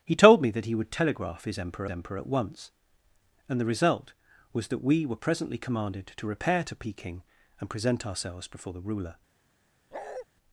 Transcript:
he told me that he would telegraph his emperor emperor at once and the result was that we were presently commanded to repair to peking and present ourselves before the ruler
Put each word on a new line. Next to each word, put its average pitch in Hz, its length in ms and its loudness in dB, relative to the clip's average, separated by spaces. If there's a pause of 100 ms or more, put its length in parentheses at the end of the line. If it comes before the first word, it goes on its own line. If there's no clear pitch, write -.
he 165 120 0
told 214 260 12
me 120 100 2
that 107 140 -4
he 113 100 -2
would 110 160 -2
telegraph 110 540 -2
his 101 140 -4
emperor 90 300 -6
emperor 87 260 -8
at 82 100 -8
once 120 460 -4 (760)
and 127 120 -2
the 117 60 0
result 117 460 2 (400)
was 113 160 -4
that - 160 -4
we 156 220 4
were 117 100 -4
presently 156 420 -4
commanded 104 580 -4
to 110 100 -8
repair 170 380 -2
to - 100 -12
peking 92 480 -10 (360)
and 101 100 -8
present 120 360 -2
ourselves 92 420 -8
before - 260 -12
the 90 80 -10
ruler 95 360 -6 (1400)